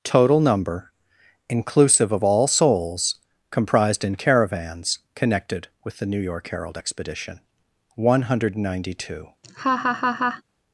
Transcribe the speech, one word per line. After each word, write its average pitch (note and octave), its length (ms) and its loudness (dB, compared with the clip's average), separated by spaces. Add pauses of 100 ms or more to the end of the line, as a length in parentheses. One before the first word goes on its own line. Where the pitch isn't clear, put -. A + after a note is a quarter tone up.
Total C3 360 4
number, F#2+ 520 0 (580)
inclusive B2 600 4
of G2+ 120 0
all G#2 240 4
souls, F2+ 680 0 (360)
comprised G#2+ 520 2
in G2 120 -2
caravans F#2 840 0 (160)
connected G2+ 520 -2 (160)
with - 140 -12
the - 80 -8
"New G2+ 160 -4
York F2 260 -8
Herald' E2+ 320 -10
Expedition," - 640 -10 (560)
one A#2+ 260 4
hundred A2+ 340 0
ninety F#2 440 -4
two. D#2+ 300 -12 (1400)